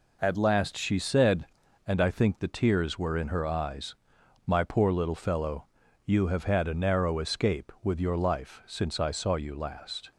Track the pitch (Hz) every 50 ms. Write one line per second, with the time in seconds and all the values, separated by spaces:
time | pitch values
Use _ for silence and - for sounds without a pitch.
0 | _ _ _ _ 95 98 90 101 104 107 104 101 95 - - - - - 101 92
1 | - - - 135 131 107 98 82 80 _ _ _ _ _ _ _ _ - 98 90
2 | 90 92 - - 120 107 92 _ 104 90 - - - 117 104 90 85 80 - -
3 | 87 82 80 82 80 76 90 87 78 78 80 80 76 71 69 69 - - - _
4 | _ _ _ _ _ _ _ _ _ - 90 87 85 - - 117 104 98 90 87
5 | 85 80 82 - - 101 87 80 78 76 73 73 - _ _ _ _ _ _ _
6 | _ - 101 104 98 87 92 87 - - 101 92 85 82 80 82 92 98 95 92
7 | 90 85 82 80 78 - - - - 107 85 69 - - - _ - 101 90 80
8 | 90 90 87 87 90 92 80 67 73 - - - - - - - - 80 - -
9 | 82 76 73 - - 101 90 80 73 73 69 71 76 73 73 - - - - -
10 | - - _